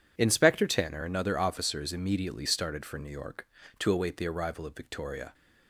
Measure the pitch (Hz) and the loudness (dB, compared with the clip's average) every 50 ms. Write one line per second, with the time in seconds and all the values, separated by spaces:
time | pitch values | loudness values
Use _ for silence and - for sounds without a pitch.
0 | _ _ _ - 117 110 - - 160 160 165 - 214 - - - 85 78 73 73 | _ _ _ 2 4 4 6 8 8 6 8 6 0 2 2 0 0 0 -4 -6
1 | 73 87 90 92 90 101 92 73 92 92 - - - - - 73 73 76 87 85 | -6 -2 -2 0 0 0 2 2 2 0 0 0 -4 -2 -2 -2 -4 -4 -4 -2
2 | 92 95 101 95 95 90 53 57 - - - - 92 80 73 73 - - - 76 | 0 2 2 2 0 -4 -6 -6 -2 -2 0 0 0 -4 -4 -6 -8 -8 -10 -8
3 | 73 73 71 69 - - - - - _ _ - - - _ _ - 107 95 90 | -8 -8 -8 -8 -10 -10 -10 -14 -18 _ _ -20 -20 -20 _ _ 2 2 4 4
4 | 90 87 85 - 90 85 82 87 85 82 82 - 80 76 76 - 85 _ - - | 2 -2 -2 -2 -4 -4 -2 -2 -4 -4 -4 -6 -10 -10 -10 -12 -12 _ -8 -8
5 | 76 69 69 67 64 - - _ _ _ _ _ _ | -6 -6 -6 -8 -10 -12 -14 _ _ _ _ _ _